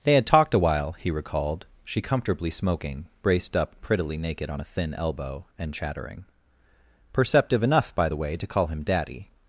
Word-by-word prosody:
They 145 0 +6
had 140 - +7
talked 155 -2 +7
a 115 - +7
while, 80 -4 +2
he 90 0 -4
recalled, 75 0 -4 0.2
she - - -3
comfortably 100 -10 -1
smoking, 80 -5 -2 0.2
braced 90 -3 +2
up - - -2
prettily 75 0 -1
naked 80 -1 -5
on 70 -1 -6
a 70 - -7
thin 80 -5 -4
elbow 70 -4 -5
and 80 -3 -7
chattering 75 -1 -8 0.9
perceptive 130 -2 +5
enough, 155 +6 +3
by 80 -3 +2
the 75 - -4
way, 75 +1 -4
to 85 - -6
call 95 -3 +1
him 75 -1 -7
Daddy.... - - -2
80 Hz, 185 wpm, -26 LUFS, 75-100 Hz, 0.9 s, had